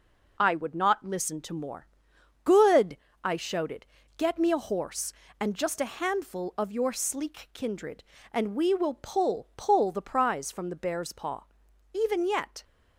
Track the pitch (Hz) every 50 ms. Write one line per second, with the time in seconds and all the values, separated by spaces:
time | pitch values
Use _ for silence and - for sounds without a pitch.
0 | _ _ _ _ _ _ _ - 208 196 170 160 160 160 156 170 185 202 202 -
1 | - 190 190 180 - - 156 156 147 - 170 160 147 139 - - - _ _ _
2 | _ _ _ _ _ _ _ _ _ - 370 403 440 403 359 285 208 170 147 _
3 | _ _ _ _ - 190 170 170 - - - 175 160 156 139 - - _ _ _
4 | _ _ _ - 311 330 339 330 330 339 330 294 - - 214 175 151 - - -
5 | - - - - - - - _ 214 214 196 - 285 - - - 269 226 - -
6 | 339 - 403 403 330 - - 185 180 180 _ - 214 196 202 240 247 262 240 -
7 | - - - 269 302 302 - - - _ _ - 262 226 202 175 - 147 - -
8 | _ _ - - - - - 233 226 208 202 247 330 359 392 370 349 302 254 _
9 | - - - 381 370 285 180 - - _ _ - - - 415 370 220 190 165 196
10 | - - - 262 254 247 196 143 139 - - - 175 175 180 156 - 180 170 170
11 | 175 - - - - 151 135 - - _ _ _ _ _ _ _ _ _ - 392
12 | 453 415 415 349 349 370 415 - - - _ - - _ _ _ _ _ _